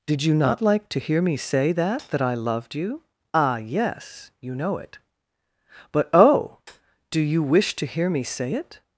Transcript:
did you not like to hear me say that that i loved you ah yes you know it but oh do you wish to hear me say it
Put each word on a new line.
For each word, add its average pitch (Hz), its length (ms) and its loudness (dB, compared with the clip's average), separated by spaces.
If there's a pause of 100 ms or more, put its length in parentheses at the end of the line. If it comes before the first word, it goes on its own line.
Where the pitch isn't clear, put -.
did 147 180 -2
you 156 100 2
not 139 280 2
like 208 280 0
to - 100 -4
hear 156 220 0
me 175 160 0
say 139 360 0
that 180 380 -2
that 143 100 -2
i 127 120 0
loved 117 420 -4
you 202 280 -6 (300)
ah 139 240 2
yes 127 800 -6
you 127 160 -10
know 160 220 -4
it - 220 -14 (920)
but 147 220 0
oh 226 460 6 (500)
do 160 120 -2
you 156 220 0
wish 156 340 2
to - 80 -4
hear 165 240 -2
me 147 140 -2
say 127 320 -6
it 294 260 -8 (180)